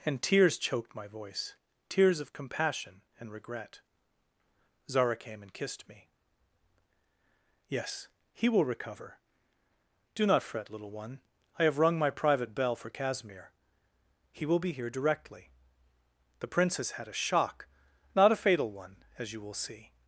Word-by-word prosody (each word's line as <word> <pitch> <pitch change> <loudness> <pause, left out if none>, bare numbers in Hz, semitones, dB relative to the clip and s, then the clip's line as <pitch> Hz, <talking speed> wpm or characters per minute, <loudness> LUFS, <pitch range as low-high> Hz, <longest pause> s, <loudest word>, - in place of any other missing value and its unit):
And 140 -5 -2
tears 195 -4 +6
choked 115 -1 -3
my 105 -1 -10
voice 105 -2 -8 0.3
tears 185 -5 +5
of 145 - -11
compassion 140 - -4 0.2
and 115 -2 -13
regret. 115 0 -11 1.1
Zara 125 -3 +3
came 110 -3 -14
and 100 -2 -21
kissed - - -8
me. - - -21 1.6
"Yes, - - -5 0.2
he 235 - 0
will 235 - +4
recover - - -8 1.0
do 215 -1 +2
not 190 - +5
fret, 110 -2 -8
little 105 -1 -12
one. 110 +5 -11 0.4
I - - +3
have 155 -2 +4
rung 165 +1 +5
my 150 -3 +2
private 135 -7 +1
bell 125 +1 0
for 115 - -13
Casimir; 125 -9 -6 0.8
he - - -7
will 170 +3 +3
be 180 0 -2
here 120 -6 -6
directly. 135 - -3 0.9
The - - -7
Prince 180 0 +2
has - - -3
had - - -9
a - - -6
shock - - +1 0.5
not 200 +3 +9
a 220 - -3
fatal 180 - +4
one, 95 -2 -16
as 115 -3 -7
you 110 - -10
will 105 0 -12
see. - - -7
125 Hz, 150 wpm, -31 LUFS, 110-160 Hz, 1.6 s, not